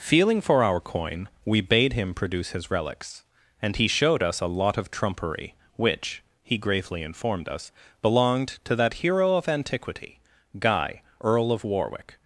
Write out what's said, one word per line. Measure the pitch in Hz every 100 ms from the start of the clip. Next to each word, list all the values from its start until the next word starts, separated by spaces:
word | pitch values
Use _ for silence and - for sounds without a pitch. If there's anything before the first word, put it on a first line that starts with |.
Feeling | - 156 202 226
for | - 139
our | 110 87
coin, | - 87 82 82 98 _
we | - 110
bade | 92 113 131
him | 117 92
produce | 85 92 90 87
his | 92 -
relics, | 90 76 - - - _ _ _ _
and | 147
he | - 110
showed | - 151 156
us | 85 -
a | 87 90
lot | 98
of | 107 98
trumpery, | - 104 - 85 - - _ _
which, | - 113 - - - _ _
he | _ 113
gravely | 101 98 - 87
informed | 78 - 117 92 -
us, | 76 - _ - _
belonged | 110 120 123 127 131 -
to | -
that | 120 117 -
hero | 170 190 185
of | 185 165
antiquity, | 147 135 127 - - - _ _ _ _ 101
Guy, | 113 98 73 - _ _
Earl | 110 117 117
of | 113
Warwick. | 107 98 60 52 - -